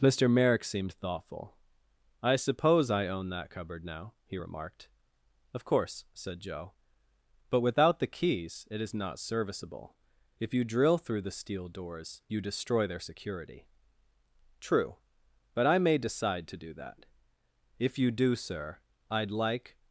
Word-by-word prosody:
Mister 135 -1 +7
Merrick 120 -1 +6
seemed 95 -4 -3
thoughtful. 90 -3 -8 0.7
"I 125 +2 +6
suppose 145 +3 +4
I 100 -1 +2
own 95 0 -4
that 90 -1 -7
cupboard 85 -2 -10
now," 85 +7 -10
he 95 - -8
remarked. 90 -3 -10 0.6
"Of - - -7
course," - - +1
said 90 -2 -9
Joe. - - -10 0.7
"But 125 - +4
without 150 +8 +6
the - - +1
keys 90 - -2
it 105 - -5
is 110 -1 -5
not 95 -5 -5
serviceable. 110 -4 -5 0.4
If 115 +1 -5
you 125 -1 +3
drill 135 +9 +5
through 115 - -3
the 100 - -6
steel 95 -1 -7
doors 85 -2 -11
you 110 -2 -3
destroy 105 +2 0
their 90 -2 -7
security." - - -10 0.9
"True; - - +1 0.6
but 120 - +3
I 180 - +7
may 165 -4 +6
decide 95 - -2
to 95 - -11
do 80 -1 -13
that." - - -14 0.7
"If 130 +3 0
you 125 -2 +4
do, 125 +1 +3
sir, - - -8 0.3
I'd 110 -1 -1
like 110 +3 -2
110 Hz, 150 wpm, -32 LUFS, 95-125 Hz, 0.9 s, Mister